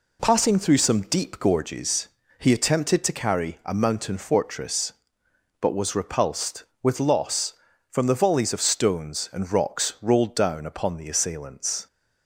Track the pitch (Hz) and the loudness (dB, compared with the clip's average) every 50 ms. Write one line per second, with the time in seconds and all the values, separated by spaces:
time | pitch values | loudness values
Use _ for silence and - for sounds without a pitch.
0 | _ _ _ _ - - 233 226 - 233 208 190 - - 151 131 - - 117 104 | _ _ _ _ 2 4 4 4 4 2 2 2 6 6 4 6 6 2 2 0
1 | 95 - - 190 - - - - - 104 90 80 76 - - 60 - - - - | 0 0 -2 -2 -2 -4 -8 0 2 2 2 2 -2 -6 -10 -8 -4 -4 -4 -4
2 | - - _ _ _ _ _ _ - 131 120 113 - - 151 160 147 - 185 170 | -4 -8 _ _ _ _ _ _ 2 2 4 4 2 2 2 0 2 0 0 0
3 | - - - - - 110 95 90 85 82 82 - _ 85 92 104 113 113 110 110 | 0 -4 -4 -2 -2 0 0 0 -2 -4 -8 -10 _ -4 0 0 2 2 0 -2
4 | - - 98 95 - - 156 104 - - - - 67 - - - - - - _ | -4 -6 -6 -8 -2 0 2 2 2 0 -8 -10 -8 -6 -4 -4 -4 -6 -10 _
5 | _ _ _ _ _ _ _ _ _ _ _ _ - - - 98 101 - - 101 | _ _ _ _ _ _ _ _ _ _ _ _ -2 -2 0 0 -4 -2 -2 -4
6 | 90 - - - 110 80 71 - - - - - - _ _ _ - 127 127 - | -4 -2 0 0 0 0 0 -6 -8 -8 -8 -12 -20 _ _ _ -2 -2 0 0
7 | 135 147 139 87 - - - - - - - _ _ _ _ _ _ _ - 135 | 0 0 0 0 0 -4 -4 -4 -4 -6 -8 _ _ _ _ _ _ _ -2 0
8 | 127 127 131 127 196 196 170 135 113 - - - - - - - 123 107 92 82 | 2 2 2 2 2 2 2 2 0 -2 -2 -2 0 -2 0 2 2 2 2 0
9 | 78 76 73 - - - - 92 95 87 101 98 80 - - - - - - _ | -6 -8 -8 -8 -10 -8 -6 -6 -4 0 0 0 0 0 -2 -4 -4 -4 -4 _
10 | 107 110 120 120 120 110 - 110 104 90 80 78 76 78 - - - 95 87 80 | 0 2 4 4 2 0 0 0 0 0 0 -4 -10 -10 -8 -4 -4 -4 -4 -4
11 | 78 78 76 - - 90 82 76 71 67 65 - - - - - - _ _ _ | -10 -4 -2 -2 -2 -2 -6 -8 -12 -14 -14 -8 -8 -6 -6 -6 -10 _ _ _
12 | _ _ _ _ _ | _ _ _ _ _